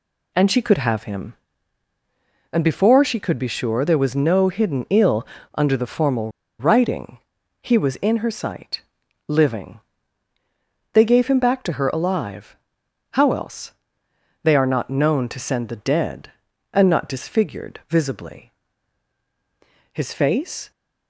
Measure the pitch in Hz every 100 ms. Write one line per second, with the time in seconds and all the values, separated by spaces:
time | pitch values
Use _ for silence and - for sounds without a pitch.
0 | _ _ _ - 196 254 - 165 117 110
1 | - 98 104 - _ _ _ _ _ _
2 | _ _ _ _ _ - 156 - 202 262
3 | 285 214 - 135 123 - 117 113 156 156
4 | 135 135 147 190 190 196 208 135 - 208
5 | 190 113 - - - - 147 131 123 -
6 | 151 123 110 - _ - 135 233 208 80
7 | - 120 _ _ _ _ - 233 143 131
8 | 208 226 226 - 120 92 - - _ _
9 | _ _ - 151 147 110 82 - _ _
10 | _ _ _ _ _ _ _ _ _ 220
11 | 220 240 247 262 247 262 - 120 139 160
12 | 175 185 104 101 - _ _ _ _ _
13 | _ - 285 107 - - - _ _ _
14 | _ _ _ _ 160 147 131 131 - 135
15 | 151 147 120 131 - 123 113 110 - 156
16 | 107 67 - _ _ _ _ 196 190 160
17 | - 131 - 226 175 107 52 - _ 165
18 | 135 113 82 - - _ _ _ _ _
19 | _ _ _ _ _ _ _ _ _ -
20 | 131 - 139 208 349 - - _ _ _